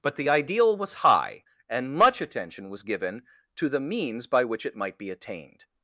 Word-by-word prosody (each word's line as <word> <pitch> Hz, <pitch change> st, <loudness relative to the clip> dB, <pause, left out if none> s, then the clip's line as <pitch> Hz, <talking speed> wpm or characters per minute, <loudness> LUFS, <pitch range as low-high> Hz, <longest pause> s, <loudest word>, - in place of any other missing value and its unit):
But 145 Hz, -, -2 dB
the 145 Hz, 0 st, -2 dB
ideal 190 Hz, +10 st, +4 dB
was 200 Hz, -1 st, -6 dB
high, -, -, +3 dB, 0.2 s
and 125 Hz, +4 st, -4 dB
much 250 Hz, +9 st, +6 dB
attention 95 Hz, +3 st, -9 dB
was 100 Hz, 0 st, -10 dB
given -, -, -6 dB, 0.3 s
to -, -, -1 dB
the 145 Hz, 0 st, -1 dB
means 125 Hz, -, -5 dB
by 125 Hz, 0 st, +3 dB
which 115 Hz, -2 st, -5 dB
it -, -, -7 dB
might 95 Hz, -1 st, -6 dB
be 100 Hz, -2 st, -10 dB
attained. 95 Hz, -, -13 dB
135 Hz, 195 wpm, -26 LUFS, 105-170 Hz, 0.3 s, much